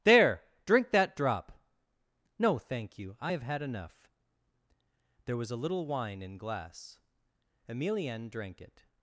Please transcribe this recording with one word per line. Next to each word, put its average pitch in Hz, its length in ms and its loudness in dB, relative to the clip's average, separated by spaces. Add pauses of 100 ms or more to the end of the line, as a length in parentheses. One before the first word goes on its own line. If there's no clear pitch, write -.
There! 202 380 8 (240)
drink 233 260 4
that 190 260 4
drop."" 120 440 -2 (760)
No, 208 180 4
thank 110 420 -8
you, 98 200 -10
I 160 140 -4
have 170 120 -4
had 139 200 -6
enough." 110 480 -10 (1120)
There 120 140 -4
was 117 120 -6
a 120 60 -6
little 165 300 -4
wine 117 340 -6
in 95 160 -10
glass. 95 640 -10 (680)
Emilienne 127 600 -4
drank 104 320 -10
it. - 260 -20 (160)